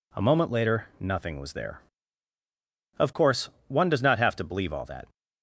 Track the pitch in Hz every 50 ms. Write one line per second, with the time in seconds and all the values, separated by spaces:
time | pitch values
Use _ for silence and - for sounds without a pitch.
0 | _ _ - 101 98 120 151 165 165 - 117 117 113 110 113 113 - - _ _
1 | - 95 95 - - 87 76 69 69 69 - - 55 52 53 - _ _ _ _
2 | _ _ _ _ _ _ _ _ _ _ _ _ _ _ _ _ _ _ _ -
3 | 156 135 - - 165 139 123 - - - _ _ _ _ 135 147 180 180 156 117
4 | 123 139 123 110 120 107 - - 92 78 87 98 95 80 73 69 62 - 65 64
5 | - _ _ _ _ _ _ _